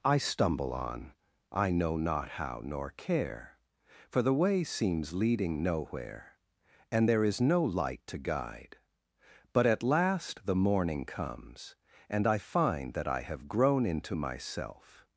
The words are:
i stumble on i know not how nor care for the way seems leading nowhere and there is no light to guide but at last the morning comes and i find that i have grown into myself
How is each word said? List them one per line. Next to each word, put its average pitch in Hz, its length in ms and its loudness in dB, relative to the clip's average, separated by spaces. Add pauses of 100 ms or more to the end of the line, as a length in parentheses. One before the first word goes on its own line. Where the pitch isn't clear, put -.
i 139 140 6
stumble 71 560 0
on 62 400 -6 (380)
i 98 180 0
know 85 260 2
not 78 340 -2
how 64 340 -8
nor 69 280 -6
care 71 680 -4 (500)
for 127 140 2
the 131 100 4
way 180 300 2
seems 82 500 0
leading 95 480 0
nowhere 71 760 -4 (540)
and 113 160 4
there 110 200 6
is 104 160 2
no 165 220 4
light 82 440 -2
to - 100 -8
guide 67 600 -6 (760)
but 120 160 4
at 113 160 2
last 170 600 0
the 95 100 2
morning 92 480 2
comes 60 720 -10 (340)
and 104 160 0
i 110 120 4
find 87 560 0
that 76 140 -4
i 65 140 -2
have 71 280 -10
grown 127 360 2
into 82 300 -2
myself 64 920 -8 (120)